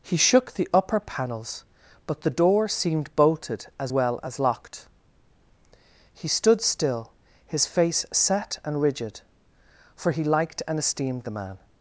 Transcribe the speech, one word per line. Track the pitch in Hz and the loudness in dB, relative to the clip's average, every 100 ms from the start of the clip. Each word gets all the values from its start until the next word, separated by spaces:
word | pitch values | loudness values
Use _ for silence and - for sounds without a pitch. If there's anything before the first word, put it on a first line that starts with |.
He | - 165 | -2 0
shook | - 254 254 | 4 4 2
the | - - | -6 2
upper | 185 - 214 | 2 2 -4
panels, | - - 123 113 113 - _ _ - - - | -4 -6 -6 -6 -10 -16 _ _ -20 -14 -6
but | 151 | -2
the | 156 | -2
door | 131 175 202 214 | 2 4 4 0
seemed | - 175 156 147 | -2 -2 -2 -2
bolted | - 151 160 - 113 - - | 4 4 4 -6 -8 -8 -8
as | 135 | -2
well | 131 123 120 | 0 0 -2
as | - - | -8 0
locked. | 131 117 - - - _ _ _ _ _ _ _ _ - _ _ _ | 0 0 -8 -20 -20 _ _ _ _ _ _ _ _ -20 _ _ _
He | - 156 | -10 -6
stood | - 220 226 | 2 4 4
still, | - - 147 117 110 _ _ _ _ | 0 0 0 0 -6 _ _ _ _
his | 151 - | -4 0
face | - 170 165 - | 2 2 0 -4
set | - - 196 208 - | -2 0 0 -2 -8
and | 151 147 | -4 0
rigid, | 147 135 110 - _ _ _ _ _ _ - | 0 0 -8 -10 _ _ _ _ _ _ -20
for | - 180 | -4 -2
he | 156 | 0
liked | 151 151 165 - - | 0 0 0 -6 -6
and | 156 | -2
esteemed | - - 135 127 | -2 -2 -4 -4
the | 117 | -6
man. | 104 98 95 _ _ | -8 -8 -12 _ _